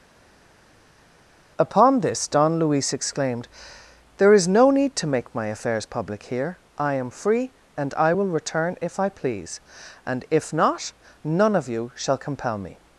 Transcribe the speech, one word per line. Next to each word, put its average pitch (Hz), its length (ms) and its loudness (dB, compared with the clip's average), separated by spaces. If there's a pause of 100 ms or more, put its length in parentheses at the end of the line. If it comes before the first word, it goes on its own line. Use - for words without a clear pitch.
(1600)
Upon 226 440 4
this 117 260 -2
Don 156 300 2
Luis 147 340 0
exclaimed, 127 560 -4 (720)
"There 202 160 8
is 185 120 6
no 226 240 6
need 277 260 2
to - 100 -4
make 131 280 -2
my 113 120 -4
affairs 107 400 -4
public 104 380 -8
here; 135 340 -6 (180)
I 143 200 -2
am 127 140 -4
free, 233 440 -2 (240)
and 143 160 -4
I 160 180 2
will 196 160 0
return 170 540 -4
if 170 180 -8
I 196 100 0
please; 110 520 -8 (440)
and 127 260 -6
if 156 220 0
not, 220 400 -2 (300)
none 196 320 2
of 131 140 -2
you 117 260 -6
shall 135 240 -2
compel 123 400 -6
me." 87 220 -12 (180)